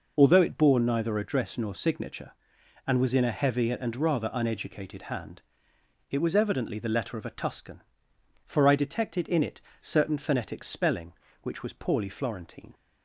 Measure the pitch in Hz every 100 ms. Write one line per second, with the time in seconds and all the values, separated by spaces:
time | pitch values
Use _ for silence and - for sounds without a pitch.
0 | _ - 139 185 165 147 151 127 120 117
1 | 110 104 101 135 113 - 110 98 165 -
2 | - - - _ _ _ _ _ - 127
3 | 127 127 123 107 139 117 117 123 120 117
4 | 160 131 104 120 117 107 - - 95 98
5 | - 110 87 87 _ _ _ _ _ _
6 | _ 139 165 185 214 147 113 104 113 113
7 | 110 113 110 - - - - 87 _ _
8 | _ _ _ _ _ 151 139 143 143 -
9 | 220 - 165 170 123 - - - - 156
10 | 147 147 - 131 110 - - - 170 98
11 | 85 _ _ _ 127 - 123 - - 139
12 | 98 - 127 98 87 - - - _ _